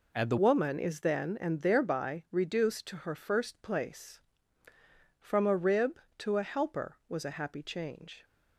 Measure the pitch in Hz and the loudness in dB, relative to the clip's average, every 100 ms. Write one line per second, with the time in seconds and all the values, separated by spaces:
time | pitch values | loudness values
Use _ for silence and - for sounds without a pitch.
0 | _ 113 117 147 208 277 151 139 175 151 | _ -2 2 4 6 4 2 0 -4 0
1 | 165 147 147 214 170 160 175 233 220 131 | 0 0 -2 -4 -2 0 4 2 2 -2
2 | 127 160 _ 175 175 226 220 - - 180 | -2 -8 _ -2 0 2 2 0 -12 -10
3 | - 151 - 208 240 - - 180 123 - | -8 -8 -2 -2 -2 -12 -4 -4 -4 -10
4 | - - _ _ _ _ - _ - - | -18 -20 _ _ _ _ -20 _ -20 -20
5 | _ _ - 208 202 190 180 202 247 339 | _ _ 0 2 4 4 4 2 2 -2
6 | _ - 214 202 196 277 302 147 - - | _ -8 -2 -2 -2 -2 -2 -2 -6 -10
7 | _ 165 143 151 147 - - 180 160 - | _ -6 -6 -6 -8 -8 -8 -6 -8 -10
8 | 170 - _ _ _ | -16 -18 _ _ _